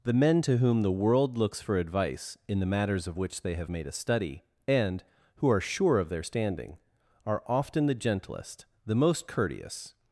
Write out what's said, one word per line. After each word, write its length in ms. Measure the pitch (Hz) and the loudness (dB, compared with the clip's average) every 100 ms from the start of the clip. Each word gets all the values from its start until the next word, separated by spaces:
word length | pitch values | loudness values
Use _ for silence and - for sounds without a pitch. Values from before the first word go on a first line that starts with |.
The 100 | 120 | 2
men 280 | 120 147 170 | 4 6 4
to 140 | 147 123 | 4 4
whom 240 | 123 117 | 4 4
the 100 | 101 | 2
world 460 | 95 104 127 139 120 | 2 4 4 2 0
looks 240 | 104 - | -2 -2
for 160 | - 95 | -2 -2
advice 580 | 85 95 85 64 - - - | 0 -2 -2 -4 -12 -16 -4
in 120 | 98 | -2
the 60 | |
matters 400 | 92 101 101 98 | 0 0 0 -2
of 140 | 90 87 | -4 -4
which 240 | 92 - | -6 -4
they 140 | 92 | -6
have 160 | 85 82 | -6 -4
made 180 | 85 71 | -6 -6
a 60 | |
study, 500 | - - 117 85 67 _ _ - | -8 -2 -2 -2 -8 _ _ 0
and 340 | 135 101 92 - _ _ _ | 0 0 -4 -10 _ _ _
who 140 | 143 | 2
are 100 | 101 | 2
sure 380 | - - 190 117 | 0 0 2 2
of 120 | 82 | 2
their 120 | 85 | -4
standing, 600 | - 117 107 82 57 76 _ _ _ _ - | -4 -2 -2 -4 -10 -16 _ _ _ _ -4
are 160 | 107 - | -4 -2
often 380 | 127 143 156 | -2 -2 0
the 80 | 147 | 0
gentlest, 720 | 123 117 98 - 50 - - - _ 107 | 0 0 -2 -4 -12 -12 -18 -20 _ -2
the 80 | |
most 320 | 110 156 160 - | 4 4 2 -4
courteous. 680 | - 95 53 - - - _ _ | -2 -2 -4 -12 -14 -16 _ _